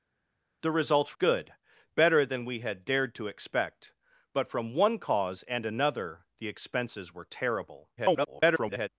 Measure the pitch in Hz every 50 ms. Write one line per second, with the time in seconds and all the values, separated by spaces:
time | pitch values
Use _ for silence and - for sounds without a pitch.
0 | _ _ _ _ _ _ _ _ _ _ _ _ - 160 156 160 151 - 151 147
1 | 143 - - _ 185 170 123 90 78 - - _ _ _ _ _ _ _ _ -
2 | 160 170 160 151 139 123 131 123 120 120 127 113 120 113 101 92 92 - 131 135
3 | 135 127 _ - 110 101 - - - - - 127 101 82 _ _ - - _ _
4 | _ _ _ _ _ _ _ 135 127 - - 127 113 113 120 151 196 220 233 202
5 | - - 123 104 98 92 92 87 - - 123 120 110 110 107 117 139 147 - 117
6 | 95 82 80 82 _ _ _ _ 113 104 101 - - - - 127 123 110 - 107
7 | 92 87 87 87 82 _ - - 131 123 113 98 87 - 76 69 76 _ _ -
8 | 117 - 170 - 190 - - - - 170 160 151 117 104 - 120 110 101 _